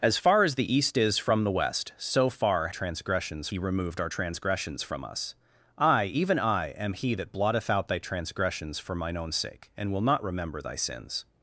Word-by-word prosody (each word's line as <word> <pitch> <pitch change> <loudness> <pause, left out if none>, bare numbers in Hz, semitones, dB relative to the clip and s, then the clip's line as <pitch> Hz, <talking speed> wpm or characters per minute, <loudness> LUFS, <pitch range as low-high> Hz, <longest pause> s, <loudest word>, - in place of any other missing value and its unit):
"As 115 - +5
far 205 +4 +7
as 155 -8 +3
the 125 -1 0
East 140 +1 +4
is 105 -2 +5
from 110 -3 +3
the 100 - +2
West, 95 - 0
so 130 -1 +2
far - - +1
transgressions 85 -3 -3
He 95 - -4
removed 95 -2 -2
our 85 - -1
transgressions 85 -1 -3
from - - -7
us. - - -5 0.4
"I, - - +5
even 170 - +1
I, 100 -7 +1
am 105 -1 -5
he 115 +6 -2
that - - -7
blotteth 105 +2 0
out 100 -4 +1
thy 90 - 0
transgressions 85 -3 -3
for 95 - -6
mine 85 0 -4
own 80 -1 -6
sake, - - -3
and 100 -1 -4
will 95 - -1
not 135 +5 +3
remember 85 -6 -5
thy - - -8
sins. - - -3
95 Hz, 200 wpm, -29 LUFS, 85-115 Hz, 0.4 s, far